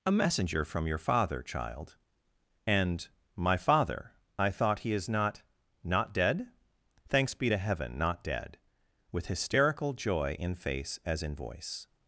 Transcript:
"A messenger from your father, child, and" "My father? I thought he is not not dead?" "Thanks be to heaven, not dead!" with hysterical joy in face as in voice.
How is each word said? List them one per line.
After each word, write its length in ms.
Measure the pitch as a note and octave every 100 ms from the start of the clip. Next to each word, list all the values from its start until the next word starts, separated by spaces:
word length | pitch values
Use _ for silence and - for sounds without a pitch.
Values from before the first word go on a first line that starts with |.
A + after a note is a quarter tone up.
"A 60 | -
messenger 540 | G3+ G3 - F2+ E2+
from 220 | D2+ E2+ D#2+
your 100 | D#2
father, 460 | - B2 F#2 C2+
child, 520 | - C2+ A1+ A#1+ D#2+ _ _ _ _ _ _ _
and" 420 | - G2+ F2+ E2+ - _ _
"My 200 | - F2+
father? 580 | F2+ - D#3 A#2 A#1 - _ _ -
I 120 | G2
thought 300 | - A2 G#2
he 140 | A2+
is 140 | G#2 F2+
not 360 | A2 G#2 - _ _ _ _
not 300 | F2 F#2 A2+
dead?" 360 | G2 F2+ E3 B3 _ _ _ _ _ -
"Thanks 280 | C#3 C3+
be 140 | - B2
to 80 | G#2
heaven, 400 | G2 F2 B1 B1+
not 260 | F2 F2
dead!" 340 | - B1 - - _ _ _ _ _
with 140 | F2
hysterical 680 | - F#2 - C3 C#3+ D3+ C#3+
joy 440 | C3 A2+ F2 C#2 -
in 160 | F2
face 440 | F2+ - C2+ C#2 -
as 160 | F2 D#2+
in 140 | D#2
voice. 520 | C#2+ A#1+ - - - - _